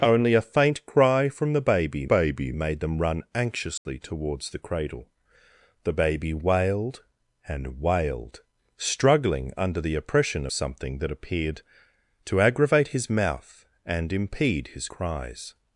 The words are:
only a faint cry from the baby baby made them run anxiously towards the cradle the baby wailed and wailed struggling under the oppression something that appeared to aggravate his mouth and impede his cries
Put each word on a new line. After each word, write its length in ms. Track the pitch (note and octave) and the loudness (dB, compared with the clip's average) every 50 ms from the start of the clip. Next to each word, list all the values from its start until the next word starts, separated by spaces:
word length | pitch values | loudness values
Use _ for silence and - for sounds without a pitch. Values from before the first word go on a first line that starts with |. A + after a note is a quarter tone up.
only 320 | - A#2 A2+ A#2 A#2+ A#2+ A#2 | 6 6 6 6 6 6 4
a 80 | A2+ | 4
faint 420 | - - - D3+ C#3+ D3 D3 - _ | 2 2 2 4 4 4 2 -2 _
cry 420 | - - D3 C3+ C3 C3 C3 C#3 C#3 | 2 4 6 6 6 6 2 2 0
from 240 | - - D3+ D3+ D3 | -2 -2 -2 0 0
the 80 | D3 | 2
baby 460 | C3+ C3+ G#2+ F2+ E2 D2+ C#2 C#2+ C2+ | 4 4 4 4 2 0 -2 -4 2
baby 480 | C2 A2 F#2+ E2 D2+ C#2 C2 C2+ B1+ | 2 4 4 4 2 0 -2 -4 -4
made 260 | B1+ D#2 D#2 D#2 D#2 D2+ | -4 -2 -2 -2 -2 -2
them 200 | D#2+ D#2 D#2+ D#2+ | -2 -4 -2 0
run 260 | E2 D#2+ D#2+ E2 - _ - | 0 0 -2 -4 -6 _ -4
anxiously 640 | A#2 A#2+ A#2 - - - E2 - - _ C#2+ C2+ C2 | -4 -4 -4 -4 -6 -8 -8 -10 -10 _ -10 -10 -10
towards 520 | - - E2+ D#2 D2+ D2+ D2 C2+ - - | -10 -10 -8 -6 -4 -6 -6 -6 -10 -12
the 80 | - - | -12 -12
cradle 500 | - - F2 E2 D#2 C#2+ - B1 - _ _ _ _ _ _ _ _ _ _ _ _ _ _ _ | -8 -6 -4 -4 -4 -6 -8 -12 -16 _ _ _ _ _ _ _ _ _ _ _ _ _ _ _
the 100 | _ F2+ | _ -4
baby 400 | D#2 D#2 E2 D#2+ D#2 D#2 E2 D#2+ | 0 2 0 0 0 -2 -4 -4
wailed 720 | D#2+ D#2 D#2+ F#2 F#2 F#2 F#2 F#2+ G2 G2+ A2 B2+ C3+ - _ _ _ _ _ _ _ _ _ - | -4 -2 0 0 2 2 2 0 0 -2 -4 -6 -10 -14 _ _ _ _ _ _ _ _ _ -8
and 320 | D#2+ C#2+ C2 C2 B1+ C2 | -6 -6 -6 -8 -8 -2
wailed 640 | D2 F2 F#2 F2 D#2+ C#2+ C2 A#1+ A1+ G#1+ - - _ _ _ _ _ _ _ | 0 2 2 2 0 -2 -4 -6 -10 -14 -18 -20 _ _ _ _ _ _ _
struggling 760 | _ - - - - - C3+ D3 D3+ C3+ G2 D#2 C2+ C2 C2 - | _ -6 -6 -2 2 4 4 4 4 2 0 -2 -2 -4 -8 -4
under 240 | - F#2+ F#2 E2+ F2 | -4 -4 -2 -2 -2
the 160 | D#2+ D#2+ D#2 | -2 -2 -2
oppression 500 | D2+ - - - D3 C#3+ - - E2 C#2 C2+ | -4 -4 0 0 0 0 0 -4 -6 -6 -6
something 480 | - - - C2+ C2+ _ - C2 C2+ C#2 | -4 -4 -6 -6 -6 _ -8 -8 -6 -4
that 120 | D#2+ D2 | -4 -6
appeared 480 | D2 _ - - F#2 E2+ D#2+ D#2 D#2 - _ _ _ _ _ _ _ _ _ _ _ _ _ | -6 _ -8 -4 -4 -2 -2 -2 -4 -8 _ _ _ _ _ _ _ _ _ _ _ _ _
to 160 | - F#2+ F#2+ | -2 2 4
aggravate 480 | G2+ A#2+ A#2+ C3 D3 C#3+ D#3 D3+ C#3+ - | 4 4 4 4 2 4 4 2 2 2
his 220 | - C3 A#2+ - | -2 -6 -2 0
mouth 560 | A2 A2 G2+ F2 C#2 B1+ _ - - _ _ _ _ _ _ | 0 2 2 0 -2 -4 _ -20 -20 _ _ _ _ _ _
and 280 | - F2 E2+ E2 E2 | -4 -2 -2 -2 -2
impede 560 | F#2+ G2 G2+ G2 - - D#3 C3 F#2 C#2+ B1+ - | -2 -2 -2 -4 -2 -2 0 0 0 -2 -4 -8
his 200 | - - - | -12 -12 -12
cries 680 | - - - F#2+ E2+ D#2+ D2 B1 A#1+ A#1 - - - _ _ _ _ _ | -12 -8 -6 -6 -4 -4 -6 -8 -10 -14 -16 -16 -18 _ _ _ _ _